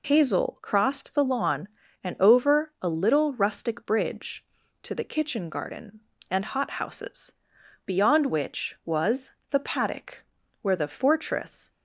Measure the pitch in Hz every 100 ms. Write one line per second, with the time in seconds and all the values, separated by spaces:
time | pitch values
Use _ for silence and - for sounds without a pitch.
0 | - 294 269 185 - - - 202 226 277
1 | - - 262 247 175 143 180 _ _ _
2 | 185 - 196 247 277 294 311 _ 180 160
3 | 196 285 302 240 208 - - 220 - 220
4 | 175 - - - _ _ _ _ - -
5 | - 311 302 220 165 147 - 76 - -
6 | _ _ - 190 196 - - - - -
7 | - - - _ _ _ - _ - 180
8 | 208 302 277 156 139 - - - - 156
9 | 170 262 - _ _ 277 277 277 - -
10 | - - _ _ _ _ 196 185 147 -
11 | 262 311 - - - - - _